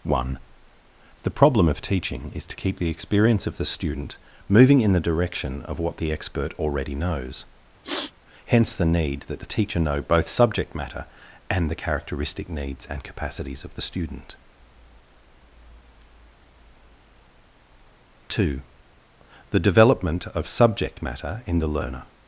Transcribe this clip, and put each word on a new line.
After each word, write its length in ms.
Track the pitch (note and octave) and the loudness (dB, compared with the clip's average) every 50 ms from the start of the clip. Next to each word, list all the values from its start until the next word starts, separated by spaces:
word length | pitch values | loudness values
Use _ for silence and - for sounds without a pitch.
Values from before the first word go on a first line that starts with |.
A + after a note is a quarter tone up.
| _ | _
One 360 | D#2+ D2 B1+ B1 C2 C2 B1 - - - - - - _ - _ _ _ _ - - - _ | 0 -2 0 0 -4 -6 -8 -10 -20 -20 -20 -20 -20 _ -20 _ _ _ _ -20 -20 -20 _
The 80 | - - | -6 -6
problem 400 | - - C3+ D3+ C3 A2 F2 D#2+ | 2 4 4 6 6 6 4 4
of 100 | D2 - | 2 0
teaching 520 | - - G2 F#2 - - - A#1+ C#2+ D#2 - | -2 -2 -2 -2 -2 -4 -8 -8 -10 -10 -10
is 140 | F2 - | -10 -10
to 80 | - - | -10 -12
keep 240 | - - F#2+ G2 - | -4 -4 -4 -2 0
the 100 | F2 E2 | -2 -4
experience 560 | D#2 - - - G#2 G2+ G#2+ A#2+ A2+ G2 - | -2 -4 -4 0 2 4 4 4 4 2 0
of 120 | - - | -4 -4
the 80 | - D#2+ | -2 -2
student 520 | - - - - D#2 C2+ C2+ C#2 - - - - - - - - | -2 -2 -2 -2 -4 -4 -4 -8 -10 -12 -16 -20 -20 -20 -20 -2
moving 340 | - G2 G#2+ C3 C3 C#3+ C3+ | 4 8 8 10 10 8 6
in 120 | A2 G#2 F#2+ | 6 4 4
the 140 | F2 D#2 | 4 2
direction 540 | F2 E2 D#2+ F2+ F2 - - - C#2 C2 C2 - | 2 0 0 0 -2 -4 -6 -6 -6 -8 -8 -8
of 160 | - D2+ D#2+ | -8 -6 -4
what 180 | E2 D#2+ D#2 | -4 -4 -4
the 140 | - E2+ D#2 | -4 -4 -4
expert 420 | D#2 - - - - C#2+ C#2 D#2+ - | -2 -2 -4 -4 -4 -4 -4 -4 -4
already 400 | - E2 D2+ C#2+ C#2 C2+ - C#2+ | -4 -4 -2 -2 -4 -4 -4 -4
knows. 500 | C#2 E2 F2+ E2 C#2 B1+ B1+ C2 - - - - - _ _ _ _ _ - - - - - _ _ _ - - - - | -4 -2 -2 -2 -4 -6 -8 -10 -12 -12 -14 -20 -20 _ _ _ _ _ -6 -6 -6 -6 -8 _ _ _ -20 -20 -20 -2
Hence 280 | - - A#2 A2+ - - | 2 4 4 4 2 0
the 100 | - E2+ | 0 2
need 360 | E2 E2 E2+ D#2+ C#2+ C#2 C#2 - | 2 2 2 0 -2 -4 -6 -8
that 160 | - D2+ - | -10 -10 -10
the 60 | - | -8
teacher 340 | - - - G#2 - - F2 | -6 -2 -2 -2 0 0 0
know 220 | D#2+ D2+ C#2+ D2 | 0 0 0 -2
both 260 | - - E2 E2 E2 | 0 2 2 2 2
subject 480 | - - - A#2+ - E2 - D2 - - | 2 4 4 4 4 2 -4 -6 -4 -8
matter 300 | D#2 C#2+ C2+ - B1+ - - - - - - - - _ _ | -10 -10 -8 -10 -12 -12 -12 -18 -20 -20 -20 -20 -20 _ _
and 220 | F#2 F2+ E2+ D#2 | 0 0 0 0
the 40 | E2 | -2
characteristic 760 | - - E2+ D2+ C#2 - - D#2 C#2 C#2+ - - - - - | -4 -2 -4 -4 -4 -4 -6 -6 -4 -2 -4 -4 -4 -6 -8
needs 360 | E2 D2 C#2+ C#2 C2+ - - | -8 -6 -6 -8 -8 -8 -8
and 160 | - D2 C#2 - | -8 -8 -10 -10
capacities 600 | - - - D2+ D2+ - - C#2+ C#2 C#2 - - | -12 -10 -8 -6 -6 -6 -6 -6 -8 -10 -10 -12
of 120 | - - | -12 -6
the 60 | - | -4
student. 540 | - - - F#2+ E2+ D2+ C#2+ - - - - - - - _ _ - - - - - - - - _ _ _ _ _ _ - _ - - - - - - - - - - - - - - - - - - _ _ _ _ _ _ - - - - - - - _ _ _ _ - _ _ _ _ _ _ _ _ _ _ - - - - _ _ _ _ _ _ _ | -4 -4 -2 -4 -6 -6 -8 -14 -14 -18 -20 -20 -20 -20 _ _ -20 -20 -20 -20 -20 -20 -20 -20 _ _ _ _ _ _ -20 _ -20 -20 -20 -20 -20 -20 -20 -20 -20 -20 -20 -20 -20 -20 -20 -20 -20 -20 _ _ _ _ _ _ -20 -20 -20 -20 -20 -20 -20 _ _ _ _ -20 _ _ _ _ _ _ _ _ _ _ -20 -20 -20 -20 _ _ _ _ _ _ _
Two. 340 | _ - - G2+ D#2 C2+ C2 - - - - - _ _ _ _ _ _ _ - - - - - - | _ 0 0 0 0 0 -4 -10 -14 -20 -20 -20 _ _ _ _ _ _ _ -20 -20 -20 -20 -12 0
The 100 | - G2 | 0 2
Development 680 | E2+ G#2 E2+ A2 A2 B2 C3 - - E2 D#2+ F2 - - - | 2 4 6 8 8 8 6 2 0 -2 -2 -4 -6 -4 -6
of 120 | E2+ - | -4 -2
Subject 540 | - - - A#2+ A#2 G#2+ - F#2 - - - | -2 4 4 4 4 4 0 -4 -4 -6 -8
Matter 420 | D#2+ C#2 B1+ - - D2 F2+ A2+ - | -8 -6 -6 -6 -8 -8 -8 -8 -4
in 140 | - F2 E2 | -2 0 0
the 80 | D#2+ | 0
Learner. 380 | D#2 D2+ D2 - B1+ C2 B1+ - - _ _ _ | 0 -2 -2 -4 -4 -8 -10 -14 -18 _ _ _